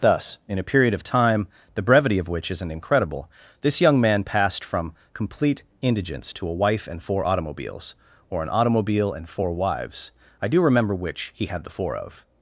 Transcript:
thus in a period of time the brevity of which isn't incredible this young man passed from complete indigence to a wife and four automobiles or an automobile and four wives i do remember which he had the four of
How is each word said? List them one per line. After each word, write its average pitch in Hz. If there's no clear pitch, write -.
thus -
in 98
a 92
period 127
of 92
time 113
the 107
brevity 120
of 87
which 85
isn't 87
incredible 80
this -
young 147
man 107
passed 98
from 85
complete 143
indigence 87
to 90
a 82
wife 101
and 85
four 98
automobiles 76
or 87
an 80
automobile 107
and 80
four 92
wives 85
i 101
do 165
remember 120
which 87
he 104
had 82
the 82
four 80
of -